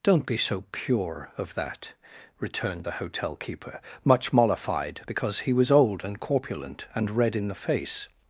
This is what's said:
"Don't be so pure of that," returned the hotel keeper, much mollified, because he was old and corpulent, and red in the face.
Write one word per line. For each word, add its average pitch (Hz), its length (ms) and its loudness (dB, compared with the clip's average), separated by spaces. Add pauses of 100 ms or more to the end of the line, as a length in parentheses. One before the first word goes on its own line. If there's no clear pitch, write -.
"Don't 175 220 6
be 113 120 -2
so - 340 -2
pure 85 680 -2
of 95 160 -6
that," - 400 -8 (460)
returned 87 460 -4
the 87 80 -4
hotel 85 440 -6
keeper, - 460 -10 (220)
much 127 280 4
mollified, 92 760 2
because 110 340 -4
he 127 140 0
was 127 180 4
old 117 320 6
and 101 160 -8
corpulent, - 760 -4
and 107 160 0
red 113 260 2
in 104 120 -2
the 98 60 -4
face. - 560 -4 (200)